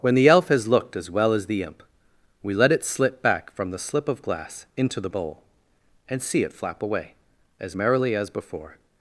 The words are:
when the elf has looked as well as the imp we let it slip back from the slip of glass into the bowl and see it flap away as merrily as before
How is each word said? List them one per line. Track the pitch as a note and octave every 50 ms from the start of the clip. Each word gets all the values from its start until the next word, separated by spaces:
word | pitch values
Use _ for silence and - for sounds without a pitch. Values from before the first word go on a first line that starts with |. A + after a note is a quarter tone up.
when | - B2 B2
the | C3 C3
elf | D3 E3 F3+ F3
has | - D3 B2 G#2
looked | A2 B2 A#2 - - -
as | G2 E2+ F2
well | E2+ G#2 A2 A2+
as | A2 G#2 F#2+
the | F#2 G#2+ G2
imp | F2+ D#2 D#2 - - _ _ _ _ _ _ _ _ _ _ _
we | - G2+ G2
let | G2+ A#2+ C#3
it | D#3+ - -
slip | - - - C3+ B2+ - _
back | - A#2+ G2 E2 - - _
from | - G2 F#2
the | F#2
slip | F2+ - - - D3 D3 D3+
of | B2+ - -
glass | F#2+ F2+ E2 D#2 - - - - _ _
into | - C3 B2+ - A#2
the | F#2+ F#2
bowl | - G2 E2+ D#2 D#2 - _ _ _ _ _ _ _ _ _ _ _ _ _ -
and | B2+ C3 -
see | - - D3+
it | G2 D2 -
flap | - - F2+ E2 -
away | G#2+ G#2 G#2+ F#2 D#2 - _ _ _ _ _ _ _ _ _ _
as | G#2+ F#2+
merrily | F2+ F#2 G#2 A#2 C3 C3 B2+ B2+ A2
as | G#2 G#2 G2+
before | - G2+ - - - D#2+ D#2 D#2 - _ _ _ _ _